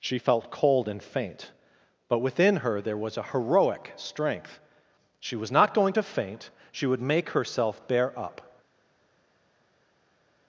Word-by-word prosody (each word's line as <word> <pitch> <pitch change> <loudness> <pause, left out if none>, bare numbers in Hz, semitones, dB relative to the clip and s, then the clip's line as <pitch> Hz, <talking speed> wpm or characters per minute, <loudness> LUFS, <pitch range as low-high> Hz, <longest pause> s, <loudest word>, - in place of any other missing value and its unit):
She 130 - -2
felt 120 -2 +1
cold 130 -6 +3
and 105 -1 -8
faint; - - -7 0.6
but 120 - +2
within 175 - +4
her 115 -8 -2
there 105 0 -4
was 110 +1 -6
a - - -6
heroic - - +2
strength. - - -5 0.6
She - - -6
was 110 +1 -6
not 210 +10 +6
going 195 -3 +4
to 215 +2 +1
faint; 115 - -7 0.2
she 140 - -3
would 130 -1 +1
make 150 +6 +1
herself 110 -4 -1
bear 125 +1 +1
up. - - -11
125 Hz, 145 wpm, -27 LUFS, 110-150 Hz, 0.6 s, not